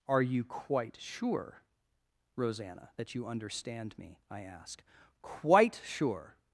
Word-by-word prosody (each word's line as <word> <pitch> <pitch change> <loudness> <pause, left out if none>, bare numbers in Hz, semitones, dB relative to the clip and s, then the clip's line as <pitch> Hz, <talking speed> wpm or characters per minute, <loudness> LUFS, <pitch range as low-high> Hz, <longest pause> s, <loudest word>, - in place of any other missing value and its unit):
"Are 135 -1 +5
you 125 -1 +1
quite 120 0 -3
sure, - - -4 0.7
Rosanna, 110 -7 -5
that 115 0 -8
you 120 -1 -5
understand 115 -1 -7
me?" - - -17
I 100 0 -10
ask. 90 -4 -13 0.4
"Quite 200 +8 +6
sure." 465 - -3
115 Hz, 120 wpm, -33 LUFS, 105-130 Hz, 0.7 s, Quite